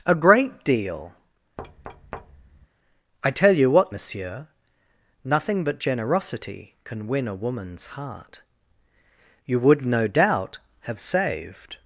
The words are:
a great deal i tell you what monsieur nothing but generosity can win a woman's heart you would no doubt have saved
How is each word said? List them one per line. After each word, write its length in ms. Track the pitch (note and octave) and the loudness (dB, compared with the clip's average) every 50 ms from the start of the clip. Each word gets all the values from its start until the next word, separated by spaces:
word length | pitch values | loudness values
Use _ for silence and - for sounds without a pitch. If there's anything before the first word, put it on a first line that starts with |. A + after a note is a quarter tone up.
| - | 2
a 120 | F3 F3 | 0 0
great 480 | D#3+ D3 F3+ G#3 B3 C4+ C4 - - _ | 4 8 8 8 8 6 -2 -6 -6 _
deal 480 | D3+ C3 A2+ G2+ F#2 E2 D2+ D#2 F2 - _ _ _ _ _ _ _ _ - - - - - - - - - - - - - - - - - - - - - - _ _ _ _ _ _ _ _ _ _ _ - | 2 2 2 0 -4 -8 -8 -10 -14 -18 _ _ _ _ _ _ _ _ -16 -16 -16 -18 -18 -18 -18 -18 -18 -16 -16 -16 -16 -16 -20 -20 -20 -20 -20 -20 -20 -20 _ _ _ _ _ _ _ _ _ _ _ -4
i 80 | C#3 | -2
tell 180 | C3 - F3 G3+ | 0 4 4 6
you 180 | F#3+ D3+ C3 B2+ | 6 6 4 6
what 280 | C#3 F3+ F#3+ - | 6 4 4 2
monsieur 560 | G#2 G2 - - - G#2 F#2 F2+ F#2 B2+ D3+ _ _ _ _ _ _ _ _ _ _ _ _ _ _ _ _ | -6 -10 -10 -8 -8 -8 -8 -8 -10 -12 -14 _ _ _ _ _ _ _ _ _ _ _ _ _ _ _ _
nothing 380 | C3 C#3+ D3+ - - G#3 G3 | -2 -2 0 0 -2 -2 -2
but 160 | E3 D3 C#3+ B2+ | -2 -2 -4 -2
generosity 960 | - C#3+ C3 A#2+ A2 A#2+ D#3+ F#3+ - - - - - - F#2+ F#2+ G2 - _ _ _ | -2 -2 -2 -2 -2 -2 -2 -2 -2 -6 -10 -10 -10 -12 -14 -14 -16 -20 _ _ _
can 220 | - A#2+ A2 G#2+ | -12 -12 -10 -6
win 220 | G#2+ C3 C#3 B2+ A2 | -4 -4 -4 -4 -6
a 60 | G2 | -8
woman's 600 | F#2+ G#2+ A#2+ B2+ A#2 F#2+ F2+ F2+ F2 - - - C#3 | -6 -6 -6 -6 -6 -10 -10 -12 -12 -14 -14 -12 -12
heart 420 | C#3+ C3+ G#2 F#2 - _ - - _ _ _ _ _ _ _ _ _ _ _ _ _ _ _ _ _ _ _ _ _ | -12 -12 -12 -14 -16 _ -20 -20 _ _ _ _ _ _ _ _ _ _ _ _ _ _ _ _ _ _ _ _ _
you 140 | - B2 B2 | -2 -2 4
would 260 | A#2+ C#3 D3+ C#3 C3 | 6 6 6 6 4
no 220 | B2 A#2+ A#2 A2+ G#2 | -2 0 0 0 0
doubt 500 | G2 D3 F#3 G#3+ E3+ G2+ F#2+ - - - _ _ _ _ - | 2 2 2 2 2 -2 -4 -8 -14 -20 _ _ _ _ -12
have 140 | - A2+ - | -12 -10 -8
saved 760 | - - - F3+ G3 D#3 F#2 D2+ E2 F2 F#2+ - - _ - _ _ | -6 -2 -2 -2 -2 -2 -4 -6 -8 -14 -16 -20 -20 _ -20 _ _